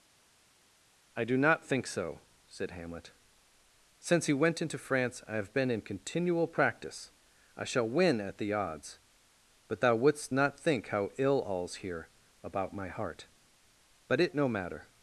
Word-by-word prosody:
"I 115 0 -1
do 130 +2 +1
not 160 +4 +5
think 130 -7 -1
so," - - -5 0.3
said - - -8
Hamlet. 85 -1 -12 0.9
"Since 170 -1 +2
he 150 - +4
went 165 +4 +3
into 150 -4 -3
France 125 -3 -1
I 110 - -5
have 105 -1 -6
been 130 -2 +2
in 110 -3 -1
continual 165 - -1
practice. - - -1 0.5
I - - -6
shall 115 - +1
win 160 - +4
at 95 -2 -8
the 105 -1 -3
odds. 90 -8 -4 0.7
But - - -6
thou 125 -2 +6
wouldst 145 +2 +3
not 140 +1 +3
think 140 - 0
how 100 -1 -1
ill 135 +1 +3
all's 90 -3 -5
here 85 -5 -9 0.3
about - - -5
my - - -7
heart; - - -8 0.8
but - - +3
it 175 -4 +3
no 145 -1 +2
matter." 100 -7 -5
125 Hz, 160 wpm, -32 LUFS, 105-150 Hz, 0.9 s, thou